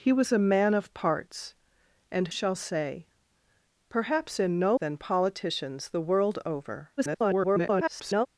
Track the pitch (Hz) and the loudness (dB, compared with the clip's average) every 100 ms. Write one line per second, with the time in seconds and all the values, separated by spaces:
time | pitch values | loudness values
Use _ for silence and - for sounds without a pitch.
0 | 262 262 254 220 196 190 208 208 - - | 4 4 4 4 4 4 4 2 0 -2
1 | 170 151 - - - _ _ _ _ _ | 0 0 -4 -16 -16 _ _ _ _ _
2 | _ 180 180 - 196 185 - 165 147 135 | _ -2 -2 -2 -2 -4 -4 -4 -4 -8
3 | - _ _ _ _ _ _ _ _ 233 | -16 _ _ _ _ _ _ _ _ -6
4 | 226 311 311 - 185 175 185 247 156 147 | -2 -4 -2 -2 0 2 2 2 0 -6
5 | - 185 190 190 185 - 139 135 - 170 | -2 0 0 -2 -6 -6 -8 -10 -6 -4
6 | 160 190 202 - - 147 - 117 147 - | 0 2 2 -2 -6 -6 -8 -12 -8 -4
7 | 147 156 214 190 185 196 170 190 - - | -2 0 2 2 2 2 2 2 0 -4
8 | - 202 247 | -4 -2 0